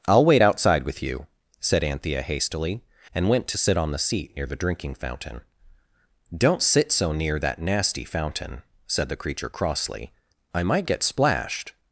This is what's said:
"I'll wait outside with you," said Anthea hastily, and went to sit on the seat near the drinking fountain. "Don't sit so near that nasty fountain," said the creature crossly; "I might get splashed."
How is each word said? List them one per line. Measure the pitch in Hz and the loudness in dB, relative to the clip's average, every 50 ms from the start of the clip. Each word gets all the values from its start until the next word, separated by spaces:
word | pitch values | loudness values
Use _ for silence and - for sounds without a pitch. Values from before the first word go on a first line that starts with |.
| _ | _
"I'll | - 98 117 147 | 6 6 6 8
wait | 165 156 123 | 8 8 8
outside | 107 104 - - - 104 82 73 65 | 8 6 6 4 4 4 4 4 2
with | 71 - - | -4 -6 -6
you," | - 65 64 65 76 _ _ _ _ _ _ _ | -6 -6 -6 -6 -8 _ _ _ _ _ _ _
said | - - - 85 78 | -2 0 2 2 2
Anthea | 73 71 69 - 80 71 67 | 0 -4 -4 -4 -4 -4 -4
hastily, | 67 - 76 67 - - - 78 80 82 98 117 _ _ _ _ _ - - | -4 -4 -4 -4 -4 -4 -4 -4 -2 -4 -4 -6 _ _ _ _ _ -6 -2
and | 92 87 | 0 2
went | 101 120 123 - | 2 2 2 0
to | - - | -4 -6
sit | 98 - - 92 | -2 0 2 2
on | 85 80 76 | 2 2 0
the | 73 | -2
seat | 71 - - 120 92 71 - _ | -4 -2 -2 -2 -4 -4 -6 _
near | 71 69 | -8 -6
the | 67 69 | -6 -6
drinking | - 87 90 87 - - 71 67 | -2 -2 -2 -2 -2 -6 -8 -8
fountain. | - - 64 62 - - - 57 58 - _ _ _ - - - _ _ _ _ _ _ _ _ _ _ _ - | -6 -8 -8 -8 -8 -10 -12 -12 -14 -16 _ _ _ -20 -20 -20 _ _ _ _ _ _ _ _ _ _ _ -2
"Don't | 80 120 147 180 - | 2 4 4 4 2
sit | - - - 143 - - | 0 2 2 2 2 2
so | - - 92 80 | 0 0 0 0
near | 78 78 80 78 76 76 | 0 0 0 0 0 0
that | 73 69 - - | 0 -2 -2 -2
nasty | 82 90 101 104 95 - - - 57 | -2 -2 0 0 0 -2 -4 -6 -8
fountain," | - - 82 78 76 71 - - - 62 60 _ _ _ _ _ | -4 -4 -2 -2 -2 -4 -8 -8 -8 -12 -14 _ _ _ _ _
said | - - - 76 65 | -6 -4 -4 -2 -4
the | 71 | -6
creature | - - 80 69 - - 60 | -6 -6 -6 -6 -6 -8 -8
crossly; | - - 95 82 73 - - - 52 53 57 - _ _ _ _ _ _ _ _ - | -4 -2 -2 -2 -2 -2 -4 -6 -8 -10 -12 -14 _ _ _ _ _ _ _ _ -4
"I | 87 87 | -2 0
might | 92 131 196 185 | 0 0 -2 0
get | - - - - | -2 -2 -2 -2
splashed." | - - - 135 147 95 64 - - - - - - _ _ _ _ | -4 0 2 2 2 2 -2 -4 -6 -8 -10 -10 -14 _ _ _ _